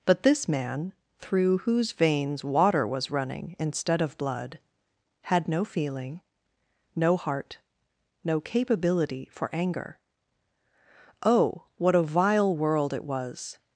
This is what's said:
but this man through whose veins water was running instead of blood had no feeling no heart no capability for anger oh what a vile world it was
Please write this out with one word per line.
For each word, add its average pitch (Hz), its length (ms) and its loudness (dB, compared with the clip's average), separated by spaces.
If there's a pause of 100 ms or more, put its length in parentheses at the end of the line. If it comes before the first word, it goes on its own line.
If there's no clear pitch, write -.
but - 180 4
this 285 240 4
man 139 460 -4 (260)
through 185 400 2
whose 233 320 0
veins 147 520 0
water 147 440 2
was 127 240 -6
running 135 480 -6
instead 160 420 -2
of 156 160 -4
blood 127 420 -6 (640)
had 175 240 0
no 165 160 -2
feeling 143 580 -6 (760)
no 170 220 2
heart - 420 -6 (640)
no 160 160 0
capability 175 920 0
for - 220 -8
anger 175 460 -4 (1200)
oh 208 400 4 (140)
what 180 180 2
a 175 80 4
vile 190 520 2
world 151 380 0
it 135 100 -6
was 131 560 -8 (160)